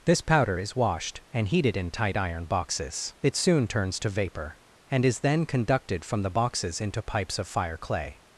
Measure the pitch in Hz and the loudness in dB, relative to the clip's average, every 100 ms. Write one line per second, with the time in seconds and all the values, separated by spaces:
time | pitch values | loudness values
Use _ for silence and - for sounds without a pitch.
0 | - 170 - 160 110 87 101 127 113 87 | 4 2 4 4 4 0 -4 0 2 2
1 | - - - 120 101 180 131 98 90 - | -6 -10 -6 -2 2 2 2 0 -4 -2
2 | 107 98 92 82 80 95 85 - 73 - | 0 0 -2 -4 -2 -2 0 -6 -6 -8
3 | - - 143 - 190 165 113 113 95 - | -10 -2 -2 2 4 4 4 0 -2 -2
4 | 110 101 95 - 76 - _ - - 131 | -2 -2 -2 -4 -12 -12 _ -20 -2 2
5 | 127 117 143 156 160 131 113 131 - 92 | 4 4 2 2 2 0 2 0 0 -6
6 | - 107 95 90 123 - 92 - 104 110 | -2 -2 0 2 0 -2 -6 -4 -4 -4
7 | - 110 92 - 95 110 87 80 - 90 | -4 -4 -2 -6 -2 -2 -2 -4 -4 -4
8 | 71 - - | -4 -12 -20